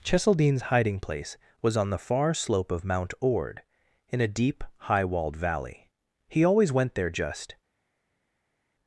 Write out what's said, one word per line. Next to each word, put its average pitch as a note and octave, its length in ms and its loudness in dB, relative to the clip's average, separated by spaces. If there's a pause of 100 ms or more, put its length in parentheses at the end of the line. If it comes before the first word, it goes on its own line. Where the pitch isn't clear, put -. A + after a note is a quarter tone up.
Cheseldine's D#3 600 4
hiding G#2+ 360 2
place - 380 -8 (240)
was A2+ 160 2
on G2+ 140 0
the F#2 80 -2
far D3 340 0
slope G2 400 -2
of F2 140 -4
Mount F#2 340 -2
Ord, G2+ 420 -2 (460)
in B2 140 -2
a A2+ 60 2
deep, A#2 360 0 (140)
high G2+ 260 0
walled E2 320 -2
valley. D#2+ 540 -6 (380)
He D#3+ 160 2
always F#3 280 4
went B2+ 240 0
there F2 140 0
just - 460 -6 (1300)